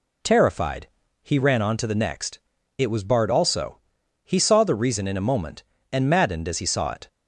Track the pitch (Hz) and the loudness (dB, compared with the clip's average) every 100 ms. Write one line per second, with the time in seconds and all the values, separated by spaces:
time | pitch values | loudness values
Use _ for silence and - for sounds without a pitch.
0 | _ _ - 226 131 - 80 69 - _ | _ _ 2 4 4 2 -6 -6 -14 _
1 | _ _ - 147 139 123 104 113 110 107 | _ _ -2 0 2 2 0 -2 -2 0
2 | 101 69 - - _ _ _ - 127 110 | -2 -4 -12 -14 _ _ _ -4 -2 -2
3 | 95 123 104 131 175 - 60 - _ _ | 0 2 4 2 0 -2 -6 -12 _ _
4 | _ _ _ 190 - 214 202 113 127 104 | _ _ _ -2 4 4 4 0 0 -2
5 | 98 98 104 135 78 - _ _ _ 131 | -4 -2 0 -2 -4 -12 _ _ _ -2
6 | 135 175 143 82 82 80 85 - 76 - | 2 2 2 -2 -4 -4 -4 -2 -4 -6
7 | - _ | -16 _